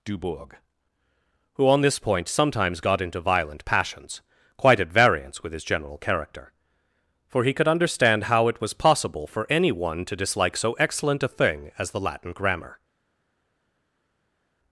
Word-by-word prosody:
Dubourg; 95 -4 -9 1.0
who, 135 - +2
on 140 +1 +6
this 140 -1 +3
point, 85 -2 -2
sometimes 105 - 0
got 95 +2 0
into 90 0 -6
violent 80 -4 -1
passions, - - -2 0.4
quite - - +6
at - - -3
variance 70 +1 +3
with 85 - -10
his 80 -2 -9
general 75 -4 -4
character; - - -5 0.7
for - - -1
he 135 - +1
could 155 +3 0
understand 130 -10 +3
how 115 0 +3
it 115 - -2
was 110 -2 -4
possible 145 - +1
for 110 +5 -6
any 170 +5 +3
one 85 0 -5
to 105 - -8
dislike 95 -1 -1
so 115 +1 -1
excellent 145 -1 -1
a 130 - 0
thing 75 -8 -1
as - - -5
the - - -6
Latin 85 - -7
grammar. 95 -3 -4
100 Hz, 155 wpm, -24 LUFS, 85-135 Hz, 1.0 s, on